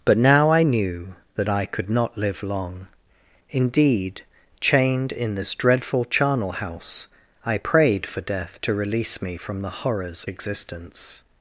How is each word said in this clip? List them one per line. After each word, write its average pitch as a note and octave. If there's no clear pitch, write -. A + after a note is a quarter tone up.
But G#2
now C#3+
I E3
knew F#2+
that G#2
I G2+
could F#2
not A#2
live G2+
long, F#2+
indeed B2+
chained C3
in A2
this G2
dreadful B2
charnel B2+
house -
I A2
prayed A#2
for -
death F#2
to A2+
release G#2
me F2+
from G2
the G2
horrors F#2
existence. -